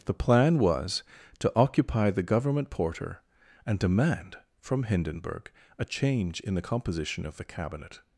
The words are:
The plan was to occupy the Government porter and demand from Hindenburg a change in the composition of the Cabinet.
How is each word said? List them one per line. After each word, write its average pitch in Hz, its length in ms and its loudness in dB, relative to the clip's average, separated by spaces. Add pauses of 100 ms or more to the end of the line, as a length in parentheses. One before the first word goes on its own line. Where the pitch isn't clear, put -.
The 104 80 -2
plan 131 460 4
was 82 440 2 (360)
to - 160 2
occupy 117 560 4
the 95 120 0
Government 139 460 0
porter 85 520 -4 (440)
and 107 140 0
demand 101 580 2 (220)
from 131 240 -2
Hindenburg 82 680 -4 (260)
a - 80 -4
change 117 560 -2
in 98 140 -4
the 87 60 0
composition 82 680 -4
of 78 120 -10
the - 80 -10
Cabinet. - 560 -12 (160)